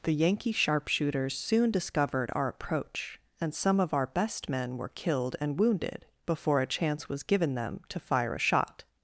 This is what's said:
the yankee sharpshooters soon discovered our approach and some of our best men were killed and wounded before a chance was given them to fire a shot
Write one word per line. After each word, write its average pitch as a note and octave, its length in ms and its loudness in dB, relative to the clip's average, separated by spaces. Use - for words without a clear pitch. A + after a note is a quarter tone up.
the D#3+ 100 2
yankee F3+ 380 2
sharpshooters C#3+ 840 0
soon A#3 320 2
discovered C#3+ 640 0
our C#3 140 0
approach - 720 -6
and D#3+ 140 -2
some G3 260 2
of F3+ 140 0
our C3+ 140 2
best - 420 -4
men B2+ 260 -2
were - 140 -6
killed B2+ 500 -2
and D3 200 -2
wounded - 480 0
before D#3 340 2
a C3 80 2
chance D3+ 400 -2
was C#3 140 -6
given F3 320 2
them A#2+ 360 -4
to - 100 -6
fire B2 340 0
a - 60 -6
shot - 460 0